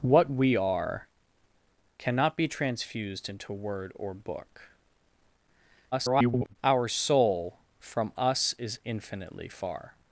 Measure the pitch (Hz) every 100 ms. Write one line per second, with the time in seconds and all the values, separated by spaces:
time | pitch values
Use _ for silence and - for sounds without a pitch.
0 | 127 147 143 131 131 113 95 90 82 -
1 | - _ _ _ _ _ _ _ _ -
2 | - 123 151 - 156 - 139 117 - 113
3 | 104 95 - 98 - 101 104 98 95 -
4 | 101 95 - 76 - - - _ _ _
5 | _ _ _ _ _ _ _ _ _ 131
6 | 123 131 123 123 - - 135 131 117 -
7 | - 139 117 90 87 - _ _ - -
8 | 110 - 127 135 - - 120 110 117 110
9 | - 98 90 85 87 - 92 85 - _
10 | _